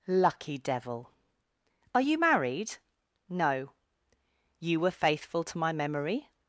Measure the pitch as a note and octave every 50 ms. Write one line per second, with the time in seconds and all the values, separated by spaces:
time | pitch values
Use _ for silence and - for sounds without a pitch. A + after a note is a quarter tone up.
0 | _ - F#3 F#3 F#3 E3 - _ - D3+ D3 C3+ _ D3 C3 B2 - B2 A#2+ A#2
1 | A#2+ - _ _ _ _ _ _ _ _ _ _ _ _ _ _ _ _ - A#3+
2 | C4+ C#4+ D#4 D#4+ E4+ E4 D4+ G3 C3+ B2 B2+ D#3+ A3 - - - _ _ _ _
3 | _ _ _ _ _ _ F3 F3+ E3 D3 C3+ C3 C3+ C#3 _ _ _ _ _ _
4 | _ _ _ _ _ _ _ _ _ _ _ _ E3 E3 E3 D#3+ E3+ F#3 - -
5 | - D#3+ D#3 D3+ - - - E3+ E3 - - E3+ D#3+ D#3+ D#3+ D#3 D3 D3 D3+ D3
6 | C#3+ D#3 G3+ C#4+ - _ _ _ _